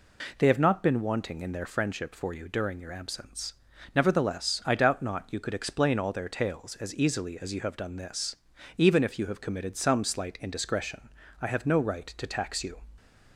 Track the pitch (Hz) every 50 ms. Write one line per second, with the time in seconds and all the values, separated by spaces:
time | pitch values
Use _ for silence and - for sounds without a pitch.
0 | _ - _ _ - - - - 151 139 127 139 151 175 190 - - 165 135 117
1 | 107 107 110 117 - - 85 82 90 92 90 87 87 - - - 107 104 95 -
2 | 87 80 - - - 92 85 80 82 87 - 110 107 101 90 87 87 82 90 92
3 | 92 - - - - - - - - - - _ _ - - - - - _ 139
4 | 139 185 170 175 131 101 85 90 - - - - - 123 120 113 131 131 139 -
5 | 123 110 98 92 - - - 104 - - 104 98 - - - - 143 143 127 107
6 | 95 98 95 98 90 87 - - 120 101 85 - - - - - 113 98 - -
7 | 139 147 - - 90 87 85 - 90 95 101 95 - 101 - - 98 87 90 92
8 | 92 92 - - - - - _ _ _ _ - - - - - 160 185 175 160
9 | 123 110 - - 104 92 101 - - - 98 92 92 95 95 - - 139 131 117
10 | 107 - - - 92 90 - - - 98 92 - - - 113 98 - - - -
11 | - - - - - - - - - 113 123 123 - 139 165 160 131 104 92 85
12 | - - - - - - - - 95 - - - - 92 - - - - - -
13 | - _ _ - - - -